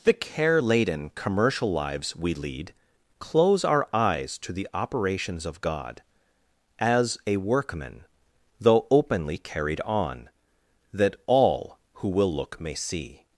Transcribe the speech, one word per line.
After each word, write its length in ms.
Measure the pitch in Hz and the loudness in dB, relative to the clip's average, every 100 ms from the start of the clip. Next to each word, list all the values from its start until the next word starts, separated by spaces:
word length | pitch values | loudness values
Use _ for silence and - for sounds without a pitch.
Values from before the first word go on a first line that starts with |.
The 100 | 226 | 2
care 480 | 240 - - 160 165 | 0 -6 -2 2 2
laden 520 | 117 117 101 78 73 | 4 4 2 -2 -8
commercial 580 | - 104 98 120 - 113 | -6 -2 2 0 0 -2
lives 420 | 80 71 71 - | -2 -2 -6 -8
we 180 | - 85 | -4 -4
lead 400 | 76 73 65 85 _ _ _ _ _ | -2 -6 -10 -12 _ _ _ _ _
close 460 | - 156 180 196 | 0 2 4 2
our 220 | 165 147 - | 2 0 0
eyes 460 | 110 110 78 67 - | 0 2 0 -4 -10
to 140 | - | -8
the 140 | 90 95 | -8 -6
operations 720 | 87 117 135 98 95 - 87 | -6 -4 -2 -2 -2 -6 -6
of 140 | 82 76 | -8 -6
God 420 | 85 76 60 60 _ _ _ _ _ _ _ _ | -4 -4 -8 -14 _ _ _ _ _ _ _ _
as 380 | 113 120 120 - - | 2 2 0 -2 -2
a 80 | |
workman, 720 | 101 95 131 - 85 64 53 - _ _ _ _ _ | -2 0 -2 -2 -10 -10 -16 -20 _ _ _ _ _
though 260 | 113 113 110 | 6 6 6
openly 480 | 139 151 101 76 80 | 4 4 -2 -2 -8
carried 440 | - 80 76 78 | -8 -4 -4 -4
on 480 | - 107 78 62 60 _ _ _ _ _ _ | -2 0 -2 -6 -16 _ _ _ _ _ _
that 240 | 98 101 - - | 2 2 2 2
all 520 | 131 113 71 - - _ | 4 6 2 -6 -18 _
who 120 | - 101 | -6 -2
will 260 | 92 95 | 2 2
look 280 | 73 67 - | 0 -6 -8
may 140 | 78 | -8
see. 480 | 76 - 90 62 69 _ | -8 -6 -8 -8 -16 _